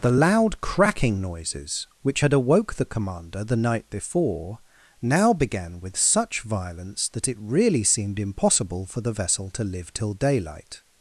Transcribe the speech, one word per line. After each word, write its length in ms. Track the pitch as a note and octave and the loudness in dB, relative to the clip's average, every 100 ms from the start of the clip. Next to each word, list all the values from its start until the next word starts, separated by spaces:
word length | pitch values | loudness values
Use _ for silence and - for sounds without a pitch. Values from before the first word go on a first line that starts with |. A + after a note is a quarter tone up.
The 180 | B2 B2+ | 4 4
loud 440 | E3 A3 A3 - | 6 4 2 0
cracking 580 | - - G#3 - B2+ G2 | -4 4 4 4 0 2
noises 680 | F#2 E2+ D#2+ C#2+ D2 - - _ | -4 -6 -8 -8 -8 -10 -10 _
which 180 | C3+ C3+ | -2 2
had 120 | D3 | 4
awoke 440 | C#3 B2 F3 A3+ | 4 6 4 2
the 100 | - | -4
commander 580 | C3 A#2+ G2 F2+ E2+ F#2+ | -4 -2 -4 -6 -10 -8
the 140 | G#2+ A#2 | -2 0
night 320 | A#2 A#2 - | 2 0 -4
before 720 | G#2 - F3 C#3+ E2 E2+ A2+ - _ - _ | -10 -4 -2 0 -4 -8 -14 -18 _ -20 _
now 320 | A#2+ D3+ A3+ | 0 4 4
began 460 | F#3+ C3 G2 E2+ F2 | 4 0 -2 -6 -10
with 180 | F#2 - | -8 0
such 460 | - G#3 A#3 - | 2 2 0 -6
violence 680 | A2 G#2+ F2+ E2+ F#2 - - | -4 -4 -4 -10 -10 -6 -6
that 180 | A#2 - | -4 -4
it 80 | G#2+ | -6
really 440 | G#2 D3 A#3 D3 | -2 2 4 2
seemed 360 | G#2 - G2+ G2+ | 2 0 -2 -2
impossible 680 | G2+ - G3+ - F#2 F2+ | -4 0 4 4 2 -6
for 160 | F#2+ A#2+ | -6 -4
the 100 | A2+ | -4
vessel 380 | G#2+ F2+ - F#2+ | -4 -2 -4 -4
to 140 | - | -6
live 280 | G#2 F#2 F2 | -4 -6 -10
till 180 | - G#2+ | -6 -4
daylight. 720 | G2 C3+ C3 D#2+ D2+ - - _ _ | 0 0 0 -2 -12 -18 -20 _ _